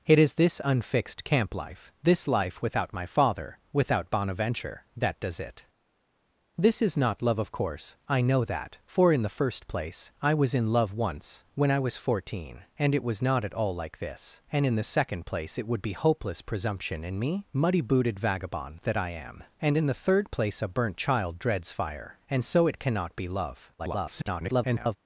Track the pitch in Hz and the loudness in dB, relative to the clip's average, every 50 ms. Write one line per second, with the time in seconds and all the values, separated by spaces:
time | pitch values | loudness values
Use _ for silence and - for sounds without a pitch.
0 | _ - 156 151 156 139 - - 165 175 - - - 139 135 127 - - - 120 | _ 6 6 8 8 4 4 2 2 2 2 0 0 2 2 2 0 2 0 0
1 | - - - - - - 156 131 107 - - 92 76 80 82 - - - _ _ | 0 0 -8 -10 -2 0 2 2 2 0 -4 -8 -8 -8 -12 -16 -18 -20 _ _
2 | - 165 180 - - 147 123 104 92 90 - - - 113 - 120 90 - - 92 | 2 2 2 4 2 2 2 2 2 0 -4 -4 -4 -2 0 -2 -4 -2 -4 -6
3 | 87 - - 151 143 123 98 92 76 - - _ _ _ - 143 131 - 127 98 | -6 0 4 4 4 4 4 0 -6 -10 -12 _ _ _ 0 0 2 2 2 0
4 | 85 - - 104 101 98 92 92 107 117 117 - - 76 53 - _ _ _ 113 | 0 0 -2 0 0 -2 0 0 0 -2 -2 -2 -4 -8 -10 -10 _ _ _ -2
5 | 120 117 - _ - 92 82 - 87 - - - - _ _ _ _ _ _ _ | -2 -2 -2 _ -6 -6 -4 -6 -8 -10 -12 -18 -20 _ _ _ _ _ _ _
6 | _ _ _ _ _ _ _ _ _ _ _ - 165 226 220 - 233 185 - 147 | _ _ _ _ _ _ _ _ _ _ _ 4 4 4 4 4 0 2 4 2
7 | 131 117 101 - 117 120 113 104 104 - - - 110 85 73 73 - - - _ | 2 2 2 2 2 2 2 2 0 -4 -2 -4 -2 -2 -2 -8 -12 -16 -18 _
8 | _ - 143 127 123 123 135 131 117 - 95 73 - - - - _ - - - | _ 0 2 2 4 4 4 2 2 0 -2 -6 -6 -8 -16 -20 _ -4 2 4
9 | 180 175 160 131 107 101 - - 147 127 - - - - - 92 78 82 - - | 6 6 6 4 2 -2 0 0 0 0 0 -4 -10 -6 -4 -4 -4 -4 -6 -8
10 | - - _ _ - 143 156 151 143 120 127 127 117 110 113 120 113 98 101 110 | -10 -10 _ _ 0 2 4 4 2 2 2 2 2 4 4 2 2 2 0 -2
11 | 117 95 76 73 - - - - _ _ _ 139 143 139 139 139 131 127 - - | -2 -2 -2 -4 -8 -10 -12 -12 _ _ _ 0 2 2 2 2 0 -2 -4 -2
12 | - - 117 101 - - - 92 80 65 58 - - _ _ - 147 143 139 135 | -2 0 0 0 -2 -6 -8 -8 -8 -10 -14 -16 -18 _ _ 0 0 2 2 2
13 | 113 120 110 - 127 131 135 123 107 95 - 110 110 98 90 85 82 80 - - | 0 -2 -2 0 0 0 2 0 0 -2 -2 0 0 0 0 -2 -6 -6 -6 -8
14 | 92 76 65 - - - - - _ _ - 143 143 131 117 110 104 - - 156 | -8 -8 -6 -8 -8 -10 -10 -12 _ _ 0 0 2 2 2 0 0 0 0 0
15 | 139 - 101 87 82 - - 87 80 - - - 107 107 120 104 - 110 92 - | 0 0 -4 -8 -6 -4 -4 -4 -4 -4 -6 -6 -2 -2 -4 -2 -2 -6 -6 2
16 | - 160 156 _ - 101 85 - - - 117 98 92 110 101 92 - - 92 78 | 2 2 2 _ -2 -6 -6 -6 -6 -6 -6 -2 -2 -2 -2 -2 -6 -6 -6 -6
17 | 80 87 95 98 113 143 175 202 202 _ - 131 156 175 180 175 131 107 131 131 | -4 -4 -4 -2 -2 -2 -2 -4 -6 _ -2 0 2 2 2 2 2 2 2 2
18 | 120 117 101 95 110 107 95 92 87 85 - 80 67 71 78 82 - 120 104 107 | 2 2 0 0 -2 -2 0 -2 -4 -6 -6 -6 -6 -8 -12 -6 -4 -2 0 0
19 | 92 87 85 82 - 117 - - - _ _ _ - 151 143 160 156 143 131 - | -2 -2 -6 -8 -10 -12 -14 -16 -20 _ _ _ 0 2 2 4 2 2 0 0
20 | - - 190 196 208 - - - 113 107 - - 110 95 - 127 120 107 87 - | 2 2 2 2 2 0 -2 0 0 0 0 -2 -4 -2 0 0 -2 -2 -2 -2
21 | - - 135 117 95 87 85 87 - 123 104 92 82 - - - 92 78 76 - | -2 0 0 0 0 -2 -6 -2 -2 0 0 0 -2 -6 -4 -4 -4 -4 -6 -10
22 | - - - _ _ _ 139 131 120 - - 175 170 156 - - - 135 113 101 | -12 -14 -18 _ _ _ -2 -2 0 4 4 4 4 4 2 0 -2 -2 0 0
23 | 87 82 - - 95 87 92 98 87 71 65 - - - _ - 82 78 - 101 | -2 -4 -6 -6 -6 -4 -2 -2 -4 -4 -6 -14 -20 -20 _ -8 -6 -4 -2 -2
24 | 85 78 - - - - 92 85 82 - 127 127 113 127 120 110 113 120 104 _ | -4 -4 -6 -6 -4 -4 -4 -2 -2 0 0 0 2 0 -2 0 0 -4 -4 _
25 | _ | _